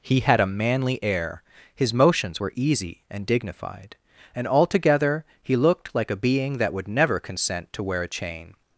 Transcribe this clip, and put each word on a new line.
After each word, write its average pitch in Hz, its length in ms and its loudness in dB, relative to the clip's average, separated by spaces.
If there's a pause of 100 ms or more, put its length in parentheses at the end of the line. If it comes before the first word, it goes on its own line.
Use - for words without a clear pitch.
He 127 200 2
had 120 180 4
a 98 80 2
manly 123 560 -2
air, 87 400 -4 (320)
his 113 180 0
motions 127 480 2
were 98 160 -4
easy 127 560 -2
and 101 160 -8
dignified, 98 680 -4 (400)
and 123 120 -6
altogether 151 800 2 (180)
he 127 140 0
looked 160 380 2
like 113 160 -2
a 98 60 -2
being 131 420 0
that 98 140 0
would 95 140 -6
never 117 320 2
consent 90 540 -6
to 107 100 -8
wear 92 200 -2
a 87 60 -6
chain. 85 460 -10 (220)